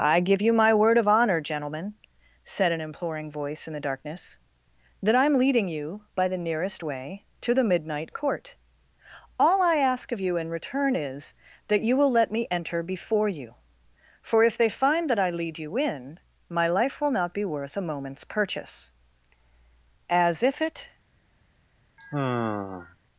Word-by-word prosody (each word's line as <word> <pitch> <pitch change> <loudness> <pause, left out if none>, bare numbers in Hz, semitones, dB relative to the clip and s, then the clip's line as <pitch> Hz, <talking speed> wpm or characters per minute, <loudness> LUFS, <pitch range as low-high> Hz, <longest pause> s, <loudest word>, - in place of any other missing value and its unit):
"I 150 +3 +5
give 195 +2 +2
you 225 +2 +4
my 225 -1 +6
word 220 +2 +6
of 230 -3 +3
honor, 210 -4 +5
gentlemen," 155 +5 -5 0.5
said 185 -4 +1
an 165 - -1
imploring 155 0 -6
voice 150 +2 -4
in 160 - -8
the 150 - -7
darkness, 145 - -3 0.6
"that 220 +3 +4
I'm 270 +2 +5
leading 250 -6 +3
you, 165 +6 -7
by 185 0 +2
the 185 - -3
nearest 170 +1 -3
way, 145 +6 -7
to 240 - 0
the 260 +1 +3
Midnight 160 -6 -1
Court. - - -4 0.9
All 385 - +5
I 340 -4 +4
ask 255 -3 +1
of 230 - -3
you 180 -2 -1
in 165 -1 -3
return 265 - -1
is, 140 - -3 0.3
that 210 -1 +2
you 240 +3 +2
will 280 -1 +4
let 230 -2 +4
me 230 +2 -2
enter 170 -1 -2
before 210 +4 -1
you; 135 - -9 0.7
for 225 0 +4
if 230 -2 +3
they 230 - +5
find 295 +7 +1
that 230 -5 +2
I 185 -2 +2
lead 170 -2 -5
you 155 +9 -6
in, 155 - -3 0.3
my 170 0 +1
life 230 - 0
will 290 -1 +1
not 175 -6 0
be 205 +2 -3
worth 145 -1 -6
a 185 -4 -3
moment's 140 -2 -6
purchase." 205 - -2 1.2
"As 175 +3 +3
if 275 +4 +2
it 400 +11 -4
185 Hz, 165 wpm, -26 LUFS, 155-235 Hz, 1.2 s, my